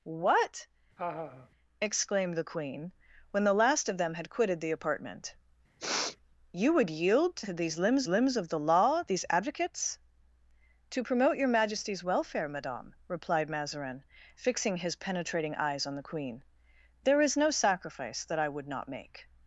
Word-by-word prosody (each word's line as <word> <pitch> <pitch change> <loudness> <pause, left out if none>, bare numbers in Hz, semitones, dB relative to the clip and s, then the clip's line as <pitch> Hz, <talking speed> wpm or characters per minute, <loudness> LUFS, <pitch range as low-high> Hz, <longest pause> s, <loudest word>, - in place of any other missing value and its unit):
"What!" 185 - +2 1.1
exclaimed 195 -4 0
the 165 - 0
queen, 155 +2 -8 0.4
when 200 0 +1
the 200 -1 +5
last 235 +7 +5
of 205 -4 -2
them 170 -2 -1
had 165 0 -9
quitted 190 -8 +1
the 160 0 -3
apartment, 160 - -4 1.2
"you 240 - +3
would 245 - +4
yield 205 - +3
to 205 -5 -6
these 170 -1 -3
limbs 250 +7 +3
limbs 235 +7 +3
of 185 -6 -2
the 165 -1 -2
law, 180 - +5
these 185 -3 0
advocates?" 300 - -1 0.9
"To 255 - -2
promote 260 +5 +3
your 270 -1 +2
majesty's 215 -5 +1
welfare, 250 - -1
madame," 140 -4 -8
replied 160 -3 -1
Mazarin, 145 -3 -6 0.3
fixing 235 -6 0
his 175 0 -4
penetrating 170 -4 -3
eyes 140 -2 0
on 140 0 -7
the 140 - -11
queen, 135 -6 -8 0.6
"there 280 +2 +5
is 290 -1 +4
no 305 +1 +5
sacrifice 190 - 0
that 165 -2 -4
I 150 -1 +2
would 145 -1 -9
not 135 - -7
make." - - -13
180 Hz, 150 wpm, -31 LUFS, 155-235 Hz, 1.2 s, the